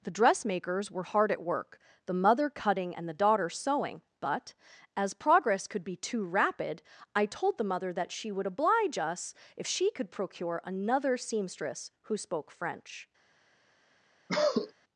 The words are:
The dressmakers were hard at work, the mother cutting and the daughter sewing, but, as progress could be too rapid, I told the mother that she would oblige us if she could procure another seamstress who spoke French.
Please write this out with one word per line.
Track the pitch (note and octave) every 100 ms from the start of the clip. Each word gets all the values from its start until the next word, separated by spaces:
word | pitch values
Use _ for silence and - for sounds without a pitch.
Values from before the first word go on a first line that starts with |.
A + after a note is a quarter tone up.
The | -
dressmakers | E3+ A#3+ F#4+ G#3 F3+ F3 F#3 G3+
were | F3+
hard | F3 G#3+ G#3+
at | F#3+
work, | E3 C#3+ - - _ _ -
the |
mother | F#3 F#3+ A#3+ D4
cutting | - G#3+ F#3+ F3+
and | D#3+ E3+
the |
daughter | D3+ G3+ G#3+ E3+
sewing, | - C#4 C#4+ D#3 - _ _
but, | C#3 D3+ - _ - - - -
as | G3
progress | - D4+ F4 B3+ G3 -
could | G3+
be | F3 F3+
too | - A#3
rapid, | F#3 F#3 A#3+ - D3+ E3 _ - -
I | G#3 G#3
told | - F#4+ F#4+
the |
mother | G#3 F3+ F#3
that | F3+ E3
she | - A3
would | G3 G3
oblige | F#3 D#4+ A4+ G4 G#3
us | D#3+ F3+ - - - -
if | -
she | - G4
could | - G#3
procure | - F#3 - F3 E3+
another | F3+ F#3+ G3+ C4+ C4+ B3
seamstress | - A3 F#3 - C#3+ - - _
who | - G#3
spoke | - D#3+ -
French. | - D#3+ - - - - _ _ _ _ _ _ _ _ _ _ _ _ - D5+ B4 - _ _